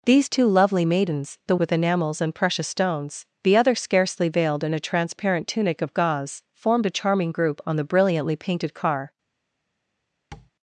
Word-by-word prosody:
These 270 +3 +5
two 255 -2 +3
lovely 190 -2 +4
maidens, 165 -4 -1
the 185 - +2
with 170 0 -1
enamels 170 -1 0
and 160 -1 -2
precious 180 -3 -1
stones, 155 -6 -3 0.2
the 195 +2 +5
other 245 +1 +5
scarcely 185 -4 +1
veiled 160 -2 0
in 160 0 -2
a 155 - -3
transparent 170 +2 -2
tunic 185 -8 -2
of 155 - -4
gauze, 150 -5 -2
formed 230 -1 0
a 180 -4 -3
charming 195 -4 0
group 165 -3 -2
on 160 - -3
the 150 - -1
brilliantly 165 -2 +1
painted 170 -2 -5
car. 145 -5 -3
170 Hz, 165 wpm, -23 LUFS, 155-190 Hz, 0.2 s, These